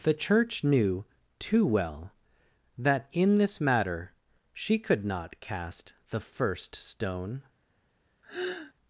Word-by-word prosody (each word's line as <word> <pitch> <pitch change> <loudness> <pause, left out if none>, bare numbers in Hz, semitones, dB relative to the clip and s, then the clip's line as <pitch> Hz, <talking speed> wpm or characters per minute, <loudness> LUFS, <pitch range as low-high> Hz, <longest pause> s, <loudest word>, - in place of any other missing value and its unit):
The 155 -1 +4
Church 220 +7 +3
knew 110 -9 +3 0.3
too 225 +1 +3
well 90 - 0 0.7
that 135 +2 +2
in 190 +4 +5
this 205 -1 +3
matter 100 - +1 0.4
she 220 +1 +1
could 160 - +1
not 95 -5 -6
cast 85 -1 -8 0.2
the - - -4
first - - -3
stone. 95 +8 -6
125 Hz, 110 wpm, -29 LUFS, -, 0.7 s, in